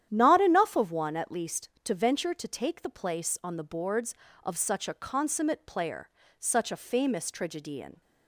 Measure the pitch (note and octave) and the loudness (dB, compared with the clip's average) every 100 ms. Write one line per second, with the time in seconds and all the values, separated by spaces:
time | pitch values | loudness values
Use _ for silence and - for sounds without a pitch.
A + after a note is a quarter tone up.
0 | _ G#3+ B3+ F4+ G4 E4+ G#4+ D#4 G3 E3 | _ 6 8 8 8 6 4 2 0 -2
1 | D#3 D#3+ - F3 E3 - - _ - F#3 | -2 -2 -4 -6 -6 -6 -10 _ -6 0
2 | A3+ C#4 F4 F4 - - C4 - - - | 2 2 -2 -6 -8 -4 -4 -4 -12 -8
3 | F#3 E3 E3 - F3+ E3+ D#3 E3 F#3 G#3+ | -6 -4 -4 -6 -6 -8 -6 -6 -2 -2
4 | A#3 - - - - F3 - G3 - - | -4 -14 -20 -10 -8 -4 -2 -2 -4 -8
5 | - C4+ D4 - D#4 - - G3 E3+ D#2 | -4 -2 -2 0 -2 -2 -6 -4 -4 -6
6 | - _ _ _ - A#3+ A3 E3 - A#3+ | -14 _ _ _ 0 0 0 -8 -2 0
7 | C#4 G3+ - - F3+ D#3+ D3+ C#3 C#2+ - | 0 -2 -6 -6 -8 -6 -10 -10 -12 -18
8 | _ _ | _ _